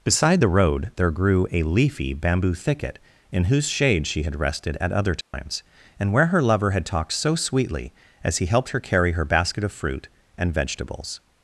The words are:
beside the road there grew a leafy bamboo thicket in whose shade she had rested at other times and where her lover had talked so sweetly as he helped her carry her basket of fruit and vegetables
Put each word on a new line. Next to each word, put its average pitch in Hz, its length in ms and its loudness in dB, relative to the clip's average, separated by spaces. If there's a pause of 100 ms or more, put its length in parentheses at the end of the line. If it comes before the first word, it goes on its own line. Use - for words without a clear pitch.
beside 160 380 4
the 117 80 6
road 82 480 2
there 90 160 2
grew 92 400 2
a 85 120 0
leafy 80 500 0
bamboo 87 400 0
thicket - 460 -4 (320)
in 90 140 2
whose 143 220 2
shade 107 400 0
she 76 160 -4
had 76 160 -4
rested 76 400 -4
at 90 120 -2
other 98 220 0
times - 500 -10 (360)
and 101 140 0
where 151 140 4
her 175 140 2
lover 107 300 2
had 92 140 0
talked 80 260 -4
so 160 240 -2
sweetly 95 560 -4 (320)
as - 140 -2
he 92 80 0
helped 117 240 2
her 131 100 -4
carry 87 320 2
her 80 140 0
basket 82 380 0
of 98 80 -2
fruit - 360 -6 (300)
and 90 160 0
vegetables 69 680 -6 (240)